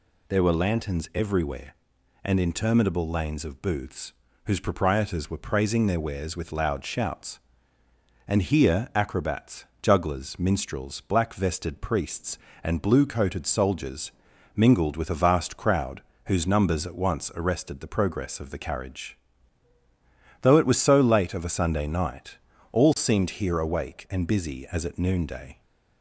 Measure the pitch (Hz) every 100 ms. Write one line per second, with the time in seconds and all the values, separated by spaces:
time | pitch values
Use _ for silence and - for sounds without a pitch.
0 | _ _ _ 98 90 82 95 113 104 87
1 | - - 104 98 73 64 69 _ _ _
2 | _ _ - 95 87 - 110 117 101 87
3 | 80 82 78 76 80 67 98 76 65 -
4 | - _ _ _ - 98 - - 95 104
5 | 104 85 76 80 - 104 107 117 107 85
6 | 78 69 80 82 80 78 78 71 - -
7 | 101 - - - _ _ _ _ _ _
8 | _ _ - 104 90 151 113 87 120 104
9 | 104 92 78 71 - - - _ - 98
10 | 80 67 69 - 90 98 - 69 67 -
11 | _ 107 113 - 92 - 85 71 - 113
12 | 76 - - - - - 82 82 101 127
13 | 143 117 95 87 71 - 98 90 67 67
14 | - _ _ _ _ - 117 107 78 80
15 | 80 80 87 90 - - 113 87 65 67
16 | _ _ - 95 82 104 92 80 85 92
17 | 92 76 - - 85 85 - 71 - -
18 | 98 78 65 - 69 71 - 67 65 65
19 | - - _ _ _ _ _ _ _ _
20 | _ _ - _ 127 156 131 120 - 139
21 | 127 110 87 95 82 - 85 78 76 87
22 | 85 69 - - _ _ _ 113 151 143
23 | - 104 90 - 98 85 80 85 67 -
24 | - 95 85 104 85 65 65 90 82 -
25 | 90 92 76 65 65 - _ _ _ _